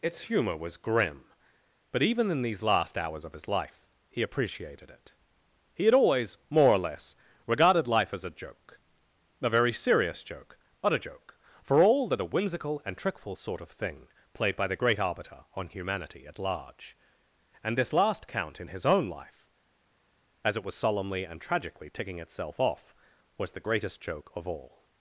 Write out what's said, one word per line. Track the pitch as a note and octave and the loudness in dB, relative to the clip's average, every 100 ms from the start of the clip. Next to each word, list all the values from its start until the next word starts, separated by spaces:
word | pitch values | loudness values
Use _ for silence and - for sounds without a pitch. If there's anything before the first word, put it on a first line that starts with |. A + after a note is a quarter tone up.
Its | E3 - | -6 -6
humor | - A3 G#2+ D#2+ | -2 0 0 -2
was | E2+ - | -6 -8
grim, | - A2+ F2+ C#2 - _ _ _ _ _ _ | 0 2 2 -2 -20 _ _ _ _ _ _
but | B2 | 0
even | E3 A#3 G#3+ | 0 2 0
in | D3 | 0
these | A#2+ G2 | -2 -2
last | G#2+ F#2+ E2 - | 2 2 2 -4
hours | E2 D#2 | -6 -6
of | D2+ | -10
his | D2+ - | -12 -2
life | G2+ D#2 _ _ _ _ | -2 -2 _ _ _ _
he | - | -6
appreciated | A2 - A2+ - D#2 C#2+ - | -4 -2 -4 -6 -12 -14 -20
it. | - - _ _ _ _ _ _ | -20 -20 _ _ _ _ _ _
He | - | 2
had | G#3 | 4
always | B3+ G#3 C3 A2+ - _ | 6 6 4 0 -8 _
more | D#3 C3+ | 6 8
or | G2+ | 8
less | E2 D2 - - _ _ - | 2 -6 -14 -18 _ _ -2
regarded | A#2 E3+ F3+ A#2+ | 4 6 6 4
life | A2+ G2 | 2 2
as | F#2+ | -4
a | F2 | -8
joke | - D2 - - - _ _ _ _ _ _ | -10 -14 -16 -20 -20 _ _ _ _ _ _
a | B2 | 2
very | A#2 A#2+ | 4 4
serious | A2+ B3 F#3 F2+ - | 0 2 2 2 -4
joke, | - D2 B1+ - _ _ | -12 -14 -16 -20 _ _
but | G3+ | -2
a | C#3 | -2
joke | - C#2 - _ _ - | -4 -16 -20 _ _ -20
for | - C#3 | 2 6
all | F#3+ C#4 A3 | 8 6 2
that | A2+ | -2
a | F2 | 0
whimsical | D#3 G3+ E3 D3 D3+ | -2 -2 -4 -6 -6
and | - F#2 | -8 -4
trickful | G3 - G#2+ F#2 | -6 -6 -12 -10
sort | - F2 | -8 -8
of | E2+ | -10
thing | - G2+ C#2 C2 _ _ | -8 -8 -8 -20 _ _
played | - G#2+ F#2+ | -2 -2 0
by | G2 | -2
the | F#2 | 2
Great | B2 G2+ | 2 2
Arbiter | F#2+ D#2+ - - - | 0 -2 -12 -18 -12
on | - F2+ | -10 -8
humanity | F#2+ F2+ G2 D#2+ - C#2 | -8 -6 -6 -8 -14 -16
at | E2 | -6
large; | F#2+ F2 B1+ - - _ _ _ _ _ _ _ | -4 -4 -8 -18 -20 _ _ _ _ _ _ _
and | A2 A#2 | -4 -2
this | B2 | 2
last | D3+ G#3+ G3+ - | 2 2 -2 -6
count | A#2 D#2 - | -6 -6 -10
in | F2 | -10
his | F#2 B2+ | -2 2
own | F#3+ A2 | 2 2
life, | D2 C#2 _ _ _ _ _ _ _ _ _ _ _ | -8 -14 _ _ _ _ _ _ _ _ _ _ _
as | G#2+ G#2 | -2 -2
it | |
was | F#2+ | -6
solemnly | - A2+ G#2 G2 F#2+ F2+ | -2 0 0 -2 -6 -6
and | E2 | -12
tragically | - F3 D#2+ - D2+ | -4 -4 -4 -12 -12
ticking | - F#2+ F2 | -10 -8 -10
itself | E2 - D#2+ - | -12 -10 -10 -2
off, | B2+ - - _ _ _ _ - | -2 -2 -14 _ _ _ _ -8
was | F#2+ | -8
the | F#2 G#2 | -6 -2
greatest | A2+ F#2+ - | -2 -2 -8
joke | - D#2 - F2 | -10 -10 -10 -10
of | F2 | -8
all. | D#2 B1+ _ _ _ | -8 -12 _ _ _